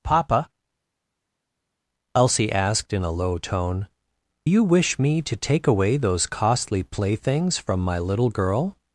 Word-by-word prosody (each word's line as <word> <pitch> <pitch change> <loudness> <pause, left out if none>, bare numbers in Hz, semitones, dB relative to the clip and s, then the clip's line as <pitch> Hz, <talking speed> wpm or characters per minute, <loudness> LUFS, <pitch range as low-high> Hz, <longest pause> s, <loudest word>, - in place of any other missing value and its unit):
"Papa," - - +1 1.7
Elsie 125 -3 +4
asked 95 +3 0
in 100 -3 -1
a 85 - -3
low 90 +1 -3
tone, 90 +2 -4 0.6
"you 200 +9 +4
wish 175 -7 +3
me 150 +4 +2
to 135 -7 -4
take 145 +9 -1
away 100 +6 +3
those 95 -9 +1
costly 105 -4 0
playthings 130 - -1
from 95 - -3
my 90 -1 -2
little 100 +8 0
girl?" 115 - -2
105 Hz, 135 wpm, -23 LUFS, 95-140 Hz, 1.7 s, Elsie